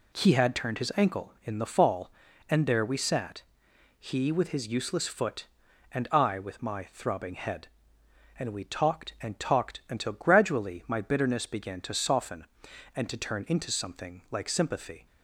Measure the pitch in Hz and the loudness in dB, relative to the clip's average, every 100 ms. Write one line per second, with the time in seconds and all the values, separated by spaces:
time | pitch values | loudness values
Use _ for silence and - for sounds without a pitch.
0 | _ - 202 131 127 - 120 110 123 - | _ 4 6 6 4 2 -4 -4 -2 2
1 | 202 101 - _ - 107 110 - 151 90 | 2 2 -8 _ -6 -4 -2 4 4 4
2 | - - - _ - 156 135 117 110 131 | -8 -18 -20 _ 0 2 4 2 2 -2
3 | - 143 92 - _ _ _ _ _ _ | 0 0 -2 -12 _ _ _ _ _ _
4 | - 131 135 165 180 147 107 123 - 175 | -6 -2 0 0 0 -2 -2 -2 -2 -4
5 | - - 110 - - _ _ _ _ 127 | -4 -2 -4 -4 -16 _ _ _ _ -6
6 | 120 156 123 98 98 - 113 101 90 - | 2 4 4 0 -8 -6 -6 -6 -8 -4
7 | 123 95 95 90 - 85 - _ _ _ | -4 -2 -6 -6 -6 -6 -12 _ _ _
8 | _ _ - - 123 104 - - 156 156 | _ _ -20 -8 -6 -6 -8 0 0 0
9 | - - 117 101 - 131 - - - 117 | -12 -10 -10 -6 2 2 2 -12 -10 -6
10 | - 104 - 190 196 135 101 87 - 113 | -6 -2 6 6 6 0 -4 -10 -4 -4
11 | 98 139 131 120 - 113 98 92 - 104 | 0 2 2 0 -2 -6 -6 -10 -6 -4
12 | - 135 - 85 85 _ - - - - | 2 2 0 -14 -14 _ -20 -20 -10 -6
13 | 110 117 - 107 - 170 - - 95 - | -6 -6 -4 -4 0 -2 -2 -6 -6 -10
14 | 90 90 _ 107 98 - 165 98 - 82 | -14 -14 _ -6 -2 0 0 -2 -8 -16
15 | _ _ | _ _